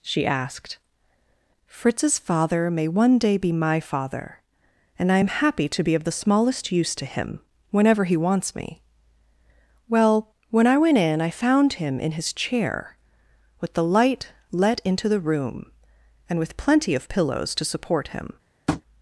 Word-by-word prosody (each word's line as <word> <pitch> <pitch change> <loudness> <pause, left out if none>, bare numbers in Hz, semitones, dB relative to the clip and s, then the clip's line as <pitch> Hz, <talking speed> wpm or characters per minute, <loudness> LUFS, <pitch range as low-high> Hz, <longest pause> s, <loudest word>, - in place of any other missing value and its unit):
she - - -2
asked. - - -4 0.9
"Fritz's 255 +5 +1
father 170 0 -1
may 160 -2 -1
one 235 +9 +4
day 210 -4 +2
be 180 -3 -2
my 160 -1 0
father; 140 -4 -7 0.6
and 180 - +1
I 190 - +5
am 195 +1 +3
happy 285 - 0
to 180 - -2
be 165 -2 +1
of 160 - -2
the 170 - -3
smallest 220 +8 +1
use 170 -2 0
to 135 - -7
him, 130 - -8 0.3
whenever 210 0 +4
he 180 0 +1
wants 180 +3 0
me. - - -12 1.1
Well, 220 -1 +3 0.2
when 230 +1 +5
I 260 +2 +5
went 310 -4 +5
in, 160 -2 +1
I 165 +1 -1
found 265 +7 +3
him 145 -6 -5
in 155 +4 -3
his 160 0 -3
chair, 245 -3 -3 0.6
with 170 0 -8
the 170 - 0
light 225 +9 +2 0.2
let 200 +7 +1
into 190 +3 -1
the 210 -1 +2
room, 155 - -4 0.6
and 175 - -2
with 160 0 -5
plenty 300 +2 +2
of - - -4
pillows - - -2
to - - -2
support - - -3
him. - - -11
185 Hz, 165 wpm, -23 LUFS, 165-230 Hz, 1.1 s, I